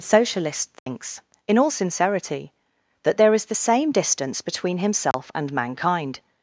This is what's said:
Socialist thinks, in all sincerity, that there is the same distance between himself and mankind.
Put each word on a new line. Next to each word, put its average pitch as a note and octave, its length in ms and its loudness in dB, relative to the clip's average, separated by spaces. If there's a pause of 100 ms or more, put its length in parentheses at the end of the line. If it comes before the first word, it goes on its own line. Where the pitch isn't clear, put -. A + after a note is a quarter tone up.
Socialist G3+ 720 0
thinks, - 480 -12 (260)
in G#3+ 100 4
all C4+ 140 4
sincerity, F3 800 -2 (520)
that - 140 2
there G#3+ 160 8
is A3 120 0
the A3 100 -6
same C4 380 0
distance C#3 500 -2
between F3+ 380 -4
himself F3 560 -2
and D3 160 -4
mankind. C3+ 680 -4 (220)